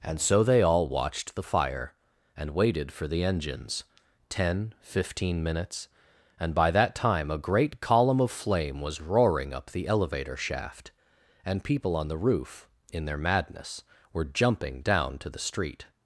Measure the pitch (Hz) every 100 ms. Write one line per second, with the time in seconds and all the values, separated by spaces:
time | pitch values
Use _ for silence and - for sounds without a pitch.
0 | 78 80 - 101 110 123 87 85 78 67
1 | 67 - - - 92 92 67 65 65 _
2 | _ _ _ - 76 76 113 82 69 -
3 | 76 82 90 92 73 65 64 - - _
4 | _ _ _ - 87 92 110 - - 95
5 | 90 - 90 87 80 82 87 - - _
6 | _ _ _ _ 82 78 82 92 117 -
7 | 120 90 73 80 76 101 147 - - 117
8 | 127 131 123 - 107 92 73 69 73 78
9 | 76 107 117 73 69 65 - 90 80 107
10 | 87 71 67 65 - 67 - - - _
11 | _ _ _ _ 90 95 - 143 92 82
12 | 76 78 113 92 60 - - _ _ 85
13 | 76 73 82 95 - - - - _ _
14 | _ - 76 - 120 110 73 65 82 95
15 | 65 67 - - - - 80 - - _